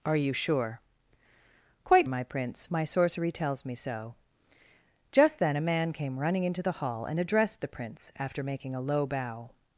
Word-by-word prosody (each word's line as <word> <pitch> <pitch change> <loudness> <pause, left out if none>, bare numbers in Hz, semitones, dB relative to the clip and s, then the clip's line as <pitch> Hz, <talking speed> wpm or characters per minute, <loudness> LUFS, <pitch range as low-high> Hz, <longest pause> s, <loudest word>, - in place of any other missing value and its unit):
"Are 155 +1 +2
you 140 -3 +1
sure?" 125 -5 -1 1.0
"Quite 370 -1 +7
my 125 0 -3
Prince. 125 +2 -3
My 160 -2 0
sorcery 170 +1 +2
tells 140 -6 -3
me 125 -2 -6
so." 115 -2 -4 1.0
Just 305 +2 +7
then 145 -2 +2
a - - 0
man 165 0 0
came 140 -4 -6
running 175 +5 0
into 180 0 -2
the 185 -1 0
hall 120 -7 -5
and 155 +3 -4
addressed 215 +4 +2
the - - -5
Prince 115 -3 -6
after 135 +1 -5
making 135 -1 -6
a 130 - -5
low 145 +2 0
bow. 125 -3 -6
145 Hz, 180 wpm, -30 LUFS, 130-170 Hz, 1.0 s, Quite